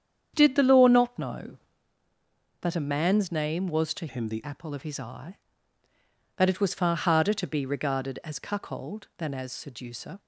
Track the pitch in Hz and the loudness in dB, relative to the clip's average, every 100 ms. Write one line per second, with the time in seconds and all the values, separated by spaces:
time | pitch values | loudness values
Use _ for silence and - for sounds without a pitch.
0 | _ _ _ - 294 294 262 262 254 247 | _ _ _ 4 4 6 6 8 10 8
1 | 240 - 131 123 - - _ _ _ _ | 4 -2 -6 -6 -10 -16 _ _ _ _
2 | _ _ _ _ _ _ 175 165 143 143 | _ _ _ _ _ _ -4 -2 -2 0
3 | 170 208 185 160 151 165 190 156 160 - | 2 2 2 -2 -2 -2 -2 -2 -2 -4
4 | 160 131 110 110 143 139 165 143 156 143 | -6 -4 -4 -4 -8 -10 -10 -8 -8 -10
5 | 117 123 156 196 _ _ _ _ _ _ | -10 -12 -14 -16 _ _ _ _ _ _
6 | _ _ _ - 185 185 196 - 175 170 | _ _ _ 2 2 2 -2 0 0 2
7 | - 160 160 214 151 151 131 139 147 135 | 2 4 2 -2 -4 -4 -4 -4 -2 -2
8 | 131 131 156 - - 202 - 127 131 214 | -4 -8 -10 -12 -6 -8 -6 -8 -8 -10
9 | - - 156 135 127 - 147 120 120 120 | -14 -8 -6 -6 -8 -10 -14 -12 -12 -10
10 | - 190 | -12 -14